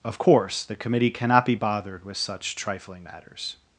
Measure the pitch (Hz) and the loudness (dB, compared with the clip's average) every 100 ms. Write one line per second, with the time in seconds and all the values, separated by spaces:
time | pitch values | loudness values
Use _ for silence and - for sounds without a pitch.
0 | 113 - - 135 95 - - 104 117 120 | -8 2 6 6 4 -8 -8 -8 -2 2
1 | 120 - 120 123 123 113 110 104 98 92 | 2 0 4 4 4 -2 -2 -4 -6 -14
2 | 92 98 - 95 - - - 95 - 90 | -12 -8 -8 -8 -8 -8 -6 -8 -10 -18
3 | 85 85 - - - - _ | -16 -18 -18 -12 -12 -12 _